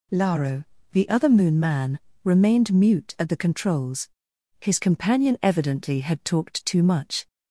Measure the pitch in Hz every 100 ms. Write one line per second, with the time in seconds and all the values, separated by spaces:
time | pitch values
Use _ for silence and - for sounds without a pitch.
0 | _ 185 190 160 139 135 - - _ 185
1 | - 233 302 226 175 156 160 143 131 139
2 | - _ 185 180 202 240 226 185 208 190
3 | - - 165 165 175 156 202 151 127 131
4 | - _ _ _ _ _ - 180 190 170
5 | 190 254 277 247 196 175 143 135 - 135
6 | 139 160 - 165 160 - - 180 175 170
7 | - - - _ _